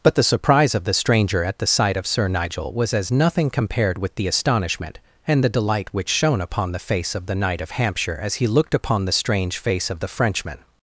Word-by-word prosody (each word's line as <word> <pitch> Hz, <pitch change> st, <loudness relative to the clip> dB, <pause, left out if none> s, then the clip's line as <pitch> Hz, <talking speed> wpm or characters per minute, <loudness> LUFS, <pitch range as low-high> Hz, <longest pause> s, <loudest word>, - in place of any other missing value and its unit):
But -, -, +6 dB
the -, -, +4 dB
surprise -, -, +4 dB
of -, -, -2 dB
the -, -, -1 dB
stranger 105 Hz, -7 st, +3 dB
at 95 Hz, +3 st, -5 dB
the -, -, -3 dB
sight 100 Hz, -5 st, +4 dB
of 95 Hz, 0 st, -4 dB
Sir 100 Hz, -, +1 dB
Nigel 85 Hz, -3 st, -4 dB
was 120 Hz, -2 st, -1 dB
as 105 Hz, -2 st, -1 dB
nothing 160 Hz, +3 st, +2 dB
compared 105 Hz, -4 st, -1 dB
with 95 Hz, 0 st, -5 dB
the 105 Hz, -, -3 dB
astonishment 90 Hz, -, 0 dB, 0.3 s
and 145 Hz, -4 st, +3 dB
the 125 Hz, -, +4 dB
delight 105 Hz, -5 st, -1 dB
which 95 Hz, -2 st, -4 dB
shone 155 Hz, -, +2 dB
upon 90 Hz, +1 st, -4 dB
the 90 Hz, -, -6 dB
face 95 Hz, -5 st, -3 dB
of 95 Hz, -3 st, -7 dB
the 95 Hz, -, -3 dB
knight 95 Hz, -3 st, -2 dB
of 80 Hz, -, -9 dB
Hampshire 90 Hz, -, -2 dB
as 105 Hz, -, -2 dB
he 120 Hz, -, 0 dB
looked 150 Hz, +8 st, +1 dB
upon 105 Hz, -4 st, 0 dB
the 95 Hz, -, -3 dB
strange 95 Hz, -3 st, 0 dB
face 90 Hz, -2 st, -1 dB
of 90 Hz, -, -7 dB
the -, -, -4 dB
Frenchman. -, -, -2 dB
100 Hz, 230 wpm, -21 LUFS, 90-115 Hz, 0.3 s, But